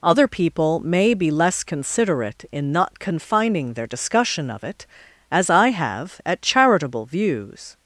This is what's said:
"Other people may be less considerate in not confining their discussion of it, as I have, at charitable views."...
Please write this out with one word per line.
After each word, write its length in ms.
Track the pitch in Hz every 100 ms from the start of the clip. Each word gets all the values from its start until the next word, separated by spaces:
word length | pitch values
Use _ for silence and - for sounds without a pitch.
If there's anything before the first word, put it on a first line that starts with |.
"Other 240 | 170 233 277
people 520 | - 170 - 156 160
may 340 | 160 180 208
be 160 | 214 165
less 340 | 151 170 180
considerate 840 | - 147 139 - 214 143 107 - -
in 200 | 143 143
not 280 | 165 - -
confining 720 | - 165 - 214 226 190 127
their 140 | 117 113
discussion 640 | 123 - 226 240 - 135
of 140 | 101
it, 220 | 123 - - - - _ _
as 180 | 165 190
I 200 | 175 240
have, 500 | 208 131 98 143 -
at 160 | - 180
charitable 640 | - 262 262 196 143 123
views."... 720 | 113 165 208 120 101 - - _